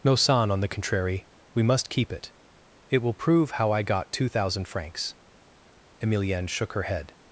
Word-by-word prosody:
No; 135 -2 +6
son 125 -4 +5
on 100 -1 +1
the 100 - +1
contrary, 95 -2 -2 0.3
we 115 - +3
must 125 +1 +3
keep 125 -4 -1
it. - - -10 0.6
It 130 -1 +4
will 120 0 0
prove 165 +4 +3
how 110 -3 +1
I 105 0 +2
got 95 -2 -2
two 130 -2 0
thousand 95 -3 -1
francs." 85 -3 -5 0.9
Emilienne 95 -5 0
shook - - -3
her - - -2
head. - - -5
105 Hz, 180 wpm, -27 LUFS, 95-125 Hz, 0.9 s, No